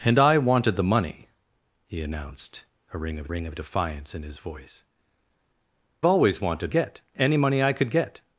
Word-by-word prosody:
"And 115 +2 +4
I 145 +3 +8
wanted 125 -6 +3
the 100 - 0
money," 95 -4 0 0.6
he 85 - -8
announced, 75 -2 -9 0.3
a - - -7
ring 80 -1 -6
of 75 - -13
ring 85 +1 -6
of 80 - -12
defiance 80 -5 -5
in 80 - -9
his 75 0 -13
voice. - - -13 1.2
"always - - +4
wanted - - -3
get, - - -1 0.2
any 140 +3 +3
money 135 -2 +3
I 135 +1 +4
could 135 -2 -1
get." 165 +4 -1
95 Hz, 170 wpm, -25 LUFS, -, 1.2 s, I